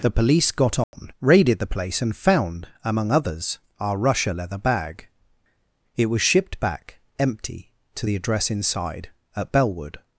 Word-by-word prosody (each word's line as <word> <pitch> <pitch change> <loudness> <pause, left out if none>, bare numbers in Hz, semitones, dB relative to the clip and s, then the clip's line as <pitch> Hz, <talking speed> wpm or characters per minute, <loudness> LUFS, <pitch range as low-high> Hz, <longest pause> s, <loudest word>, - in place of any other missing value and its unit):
The 120 - +2
police 135 +10 +4
got 130 -6 +1
on, - - -6
raided 140 - +6
the - - -4
place, 90 +2 -4
and 115 -3 -2
found, 85 - +1 0.2
among 110 -1 -1
others 90 - -1 0.2
our 100 -1 -2
Russia 125 -1 +2
leather 90 +1 -6
bag. 95 -8 -2 0.9
It 120 -1 +2
was 115 -1 -1
shipped 185 +1 +3
back, - - -5 0.2
empty, 130 -5 -4 0.2
to - - -5
the 105 -1 -1
address 105 +1 0
inside, 105 -4 -3 0.3
at - - -6
Bellwood." 100 - 0
110 Hz, 155 wpm, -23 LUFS, 95-130 Hz, 0.9 s, raided